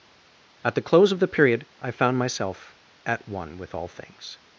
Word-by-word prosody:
At - - -1
the - - 0
close 185 +5 +6
of 185 - -7
the 185 - +3
period 130 -7 +3
I 125 - -7
found 125 +2 +1
myself 120 -7 -5 0.3
at 115 0 -3
one 95 -7 -11
with 90 -1 -15
all 85 +2 -8
things. - - -16
115 Hz, 185 wpm, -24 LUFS, 95-130 Hz, 0.3 s, close